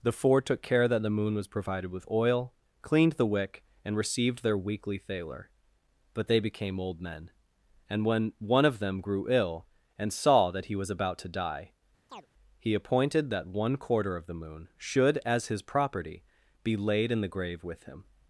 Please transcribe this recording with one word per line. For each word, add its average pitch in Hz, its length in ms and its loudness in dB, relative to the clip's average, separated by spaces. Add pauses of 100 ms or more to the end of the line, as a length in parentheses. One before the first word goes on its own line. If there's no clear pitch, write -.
The 120 80 2
four 135 300 4
took 131 200 -2
care 120 260 4
that 117 160 2
the 107 60 0
moon 107 260 0
was 104 120 -4
provided 95 440 -6
with 92 180 -10
oil, 120 440 0 (280)
cleaned 160 320 4
the 123 120 2
wick, 101 380 -2 (220)
and 104 100 -2
received 120 480 0
their 107 140 2
weekly 101 400 -4
thaler, 85 520 -10 (640)
but 110 140 -2
they 113 120 6
became 101 400 -4
old 92 220 -6
men, 82 280 -10 (600)
and 107 160 0
when 110 340 2
one 123 260 4
of 131 140 2
them 95 220 -2
grew 98 280 -2
ill, 92 380 0 (300)
and 104 140 -4
saw 120 400 6
that 95 140 -6
he 104 100 -6
was 98 140 -4
about 92 300 -4
to 90 100 -12
die, 85 420 -6 (880)
he 110 140 0
appointed 135 560 2
that 92 180 -4
one 110 300 -2
quarter 101 400 0
of 85 100 -10
the 87 60 -8
moon, 80 440 -12
should, 139 480 2
as 120 220 0
his 107 160 -4
property, 131 600 -4 (400)
be 113 140 0
laid 107 340 0
in 113 100 0
the 98 80 -2
grave 87 340 -6
with 85 220 -12
him. 78 200 -16 (240)